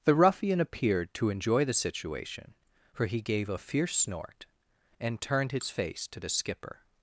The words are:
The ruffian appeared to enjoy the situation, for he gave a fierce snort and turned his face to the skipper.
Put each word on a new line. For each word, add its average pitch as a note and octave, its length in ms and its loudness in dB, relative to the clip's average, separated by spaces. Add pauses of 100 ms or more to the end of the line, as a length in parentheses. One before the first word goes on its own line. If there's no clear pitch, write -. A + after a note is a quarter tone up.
The D3+ 120 8
ruffian F#3 440 4
appeared G2 540 0
to A2+ 160 0
enjoy A2 340 2
the C3 120 -2
situation, - 800 -6 (380)
for A#2 140 0
he A2 140 -2
gave G#2 280 -2
a F#2+ 100 -4
fierce - 380 -2
snort - 500 -4 (540)
and A#2 200 -4
turned C3+ 300 0
his C3+ 180 -4
face - 380 -4
to - 140 -14
the - 80 -6
skipper. - 560 -6 (180)